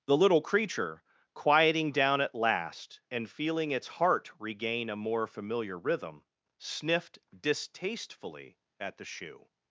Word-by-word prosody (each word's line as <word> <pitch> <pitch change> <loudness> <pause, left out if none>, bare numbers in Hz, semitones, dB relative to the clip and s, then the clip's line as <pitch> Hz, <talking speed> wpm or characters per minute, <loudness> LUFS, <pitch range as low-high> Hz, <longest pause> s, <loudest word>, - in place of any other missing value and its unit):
The 140 - +6
little 175 -3 +7
creature, 180 - -1 0.3
quieting 160 +1 +5
down 140 0 +4
at 140 - -1
last 115 0 -1
and 115 -3 -4
feeling 160 +5 -2
its 125 -3 -2
heart - - +1
regain 115 +2 -3
a 105 - -4
more 110 +1 -2
familiar 105 -2 -6
rhythm, 80 -3 -4 0.3
sniffed 170 +2 -2 0.2
distastefully 185 - -5 0.2
at - - -8
the - - -14
shoe. - - -12
135 Hz, 130 wpm, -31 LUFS, 110-160 Hz, 0.3 s, little